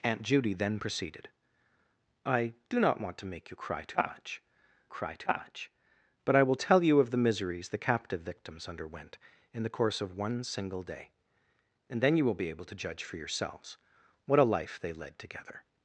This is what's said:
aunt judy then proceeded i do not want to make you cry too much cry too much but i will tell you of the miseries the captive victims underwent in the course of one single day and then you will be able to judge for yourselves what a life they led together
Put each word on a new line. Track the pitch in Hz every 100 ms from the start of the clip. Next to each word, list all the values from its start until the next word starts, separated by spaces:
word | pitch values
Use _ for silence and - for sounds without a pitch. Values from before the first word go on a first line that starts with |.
aunt | 117 110
judy | 107 139 117
then | 92 101 107
proceeded | - - 82 - - _ _ _ _ _ _ _ _ _
i | - 127 117 113 _
do | 240
not | 185 -
want | 101 -
to | 95
make | 85 -
you | -
cry | - 78
too | - -
much | - - - - _ _ _ _ _
cry | - 82
too | 82 -
much | 92 - - - _ _ _ _ _
but | - 135
i |
will | 131
tell | 131 - 190
you | 165 143
of | 123
the | 123
miseries | 117 95 92 87 90
the | 107
captive | - 117 - 90
victims | 87 - - 80 -
underwent | 82 80 78 76 - - _ _
in | 120
the | 110
course | - 110 -
of | 98 90
one | 104 120
single | 123 - 98 92
day | 87 80 - _ _ _ _ _ _ _ _
and | 120
then | 131 160
you |
will | 131 92
be | 87
able | 80 87
to | 101
judge | 90 82
for | - 85
yourselves | 76 - 85 73 - - _ _ _ _ -
what | 143
a |
life | 123 95 78 -
they | 87
led | 80 71 -
together | - - - - _ _